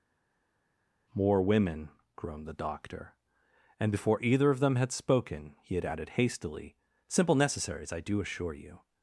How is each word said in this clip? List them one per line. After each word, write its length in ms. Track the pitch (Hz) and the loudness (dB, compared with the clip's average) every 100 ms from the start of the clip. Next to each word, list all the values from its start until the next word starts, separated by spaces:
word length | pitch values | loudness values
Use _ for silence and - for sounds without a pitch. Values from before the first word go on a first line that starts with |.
| _ _ _ _ _ _ _ _ _ _ _ | _ _ _ _ _ _ _ _ _ _ _
"More 260 | 101 98 101 | 2 4 6
women!" 480 | 92 107 95 78 78 _ _ - | 6 4 4 -2 -10 _ _ -12
groaned 300 | 85 76 78 | -10 -8 -10
the 60 | |
Doctor; 640 | 76 76 73 - 82 85 _ _ _ _ _ _ _ | -6 -6 -6 -10 -14 -14 _ _ _ _ _ _ _
and 120 | 107 | 0
before 300 | 101 - 110 | 0 2 2
either 300 | 120 131 143 | 4 4 4
of 80 | 131 | 4
them 160 | 139 | 2
had 180 | 127 127 | 2 0
spoken 640 | - - 131 - 76 76 - | -4 2 2 2 -10 -10 -18
he 140 | _ 90 | _ -2
had 80 | |
added 360 | 76 76 78 - | -2 -6 -4 0
hastily, 540 | 120 - 82 76 76 _ _ _ _ | 0 0 -8 -10 -14 _ _ _ _
"Simple 280 | - 175 | 0 2
necessaries, 580 | 135 143 - - 73 76 | 4 2 -2 -6 -8 -8
I 80 | 85 | -8
do 200 | 82 101 | -2 -2
assure 320 | 90 - 87 | -2 -6 -8
you!" 280 | 71 - 92 _ _ | -8 -16 -20 _ _